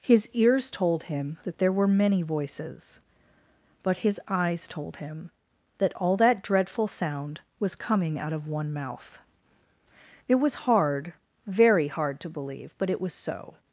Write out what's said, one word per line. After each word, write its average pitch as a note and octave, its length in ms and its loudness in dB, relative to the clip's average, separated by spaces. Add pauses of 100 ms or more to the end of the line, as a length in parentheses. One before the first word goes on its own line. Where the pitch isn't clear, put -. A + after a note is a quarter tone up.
His A3+ 300 6
ears A#3+ 380 2
told E3+ 320 0
him C#3+ 400 -4
that F#3 160 -8
there F#3 140 4
were G3 140 2
many G3 360 4
voices, D3 760 -6 (840)
but F#3 160 0
his G#3 300 0
eyes F3 400 -2
told D#3+ 280 -8
him D#3 320 -10 (500)
that G3 180 2
all F#3 180 0
that A3+ 260 4
dreadful G3 460 0
sound D3 540 -6 (180)
was G3 160 -2
coming F3 420 0
out D#3 140 -4
of D3+ 160 -6
one D3+ 260 -4
mouth. C3+ 460 -8 (1080)
It B3+ 80 6
was C4+ 320 0
hard, D#3 460 2 (320)
very G3 420 6
hard, C#3+ 320 -4
to E3 80 -10
believe, C#3 500 -10
but F#3+ 100 -2
it - 120 -2
was F#3 120 -4
so. - 420 -10 (180)